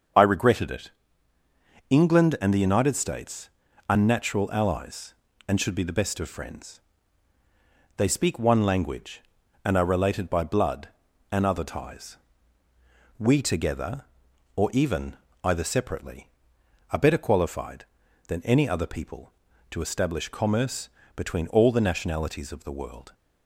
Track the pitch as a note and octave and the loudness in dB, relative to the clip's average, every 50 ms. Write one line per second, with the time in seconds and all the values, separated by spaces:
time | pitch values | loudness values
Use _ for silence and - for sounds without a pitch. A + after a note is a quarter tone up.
0 | _ _ _ G2 G2+ G2+ G2+ E2+ - B2 A2 - F#2 D2 B1+ - - - _ _ | _ _ _ 6 8 8 6 4 4 4 4 4 -2 -8 -8 -12 -12 -18 _ _
1 | _ _ _ _ _ _ _ _ _ _ _ _ _ _ _ - _ _ C3 C#3+ | _ _ _ _ _ _ _ _ _ _ _ _ _ _ _ -20 _ _ 4 4
2 | E3+ E3 E3+ E3+ E3+ E3 C#3 - G2 G2+ G2 G2+ G2 F#2+ G2 A2 C3 D3 B2 - | 6 6 6 6 6 4 2 2 0 2 2 4 4 4 4 4 2 2 -2 -2
3 | - - - A#2+ A2 - - - - _ _ _ _ _ _ _ _ - G2+ G#2 | -4 -6 -6 -8 -10 -12 -16 -16 -16 _ _ _ _ _ _ _ _ 0 2 4
4 | G#2 A2 A#2+ A2+ - - - G#2 G2 - - G#2+ G#2+ G2+ D#2 B1 B1+ A#1+ - - | 4 4 2 0 -2 -4 -2 -2 -2 -2 0 0 0 0 0 -4 -8 -12 -16 -16
5 | - - _ _ _ _ _ _ - - G2 F#2+ - A2 F2+ F2 F#2 E2+ E2+ G#2+ | -18 -18 _ _ _ _ _ _ -4 -2 -2 0 0 -2 -2 -2 -4 -2 -2 -2
6 | G2+ - - - E2 - - - - - - - - - - - _ _ _ _ | -2 -2 -4 -8 -8 -10 -8 -12 -12 -12 -14 -16 -18 -20 -20 -20 _ _ _ _
7 | _ _ _ _ _ _ _ _ _ _ _ _ _ _ _ _ _ _ _ - | _ _ _ _ _ _ _ _ _ _ _ _ _ _ _ _ _ _ _ -2
8 | G#2 G2 - - F3 F3+ - - A2+ A#2 A#2 A2 G#2 G2 F#2+ F#2+ E2+ C#2+ C2+ A#1+ | 0 0 0 0 -2 -2 -2 0 2 4 4 4 4 2 2 0 0 -2 -6 -10
9 | - - - - _ _ _ _ _ _ _ _ _ G2+ F#2+ F#2 F2 F2 F#2 F2+ | -12 -18 -20 -20 _ _ _ _ _ _ _ _ _ 0 2 2 4 2 2 2
10 | F#2+ G2 G2 - F#2+ E2 - E2+ E2 D2 - G#2 G2 D2+ C2 C2 - - _ _ | 2 0 0 -2 -4 -2 -2 -2 -2 0 0 0 0 0 -2 -8 -12 -20 _ _
11 | _ _ _ _ _ _ G#2 G2 G2 G2 F#2 E2 E2 - - - C2 B1+ C2+ - | _ _ _ _ _ _ -2 0 0 0 0 -2 -6 -8 -10 -12 -12 -12 -16 -18
12 | - - - _ _ _ _ _ _ _ _ _ _ _ _ _ _ _ _ _ | -20 -20 -20 _ _ _ _ _ _ _ _ _ _ _ _ _ _ _ _ _
13 | _ _ _ - G#2 A2+ C#3 D3 B2 - - E2 D#2+ D#2 C#2+ C2+ C2+ E2 B2 C#3 | _ _ _ -2 2 4 4 4 2 -2 -2 0 0 -2 -2 -2 -6 -8 -8 -10
14 | - _ _ _ _ _ _ _ _ _ _ - G2+ - - B2+ D3+ C#3 G2 C#2+ | -12 _ _ _ _ _ _ _ _ _ _ -2 0 2 2 0 0 2 0 -4
15 | C#2 C2+ - _ _ _ _ _ - F#2 F2+ E2+ E2 - - C3 - - - - | -4 -8 -12 _ _ _ _ _ -2 0 0 0 -2 -2 -2 -4 -2 -2 -10 -10
16 | C2 C2 B1+ C2+ - _ _ _ _ _ _ _ _ _ _ _ _ _ - - | -10 -16 -18 -18 -20 _ _ _ _ _ _ _ _ _ _ _ _ _ -2 2
17 | - D3+ E3+ D3+ - - A2 F#2 F2 - - - - - C2+ B1+ - _ _ _ | 4 4 2 2 2 2 4 4 2 0 -2 -10 -10 -10 -14 -18 -20 _ _ _
18 | _ _ _ _ _ - E2+ E2+ - A#2 A#2+ D3 D3 G#2+ F2+ E2 E2 - - E2 | _ _ _ _ _ -6 -6 -6 0 2 2 2 2 0 -2 -4 -4 -6 -6 -10
19 | - - - C2 B1+ - _ _ _ _ _ _ _ _ - F2 D#2+ - - - | -10 -10 -14 -16 -18 -20 _ _ _ _ _ _ _ _ -8 -8 -6 -6 -2 -2
20 | F#2 F2 E2+ D#2 - - - - A2 G#2+ G#2+ A2 C3 B2+ - - - - _ _ | -2 -2 -2 -6 -8 -8 -6 -2 0 0 0 0 -2 -4 -6 -12 -14 -16 _ _
21 | - _ _ - F2+ - - F2 D#2 - - A2+ A2+ B2 A#2 A#2+ A2 F#2 E2+ - | -20 _ _ -10 -8 -4 -4 -4 -4 2 4 6 6 6 4 4 2 2 0 -2
22 | - E2+ D#2+ D#2 D#2 D#2 - - C#2+ - D2+ C#2+ - D2+ C#2+ C#2 C2+ B1+ - - | -4 -4 -4 -2 -4 -4 -6 -8 -12 -12 -12 -14 -12 -12 -10 -10 -10 -10 -12 -18
23 | - - _ _ _ _ _ _ _ | -20 -20 _ _ _ _ _ _ _